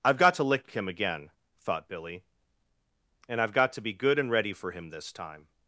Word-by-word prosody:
"I've 140 - +5
got 180 +3 +8
to 155 - 0
lick 135 -1 0
him 100 - -5
again," 85 -5 -4 0.3
thought - - -4
Billy, 85 +2 -11 1.0
"and 115 -1 -2
I've 115 -2 0
got 130 +1 +4
to - - -10
be 110 -1 -5
good 135 +9 +2
and 135 -5 0
ready 105 -3 +1
for 90 0 -9
him 85 -2 -13
this - - -12
time. 75 0 -14
105 Hz, 210 wpm, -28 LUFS, 90-130 Hz, 1.0 s, got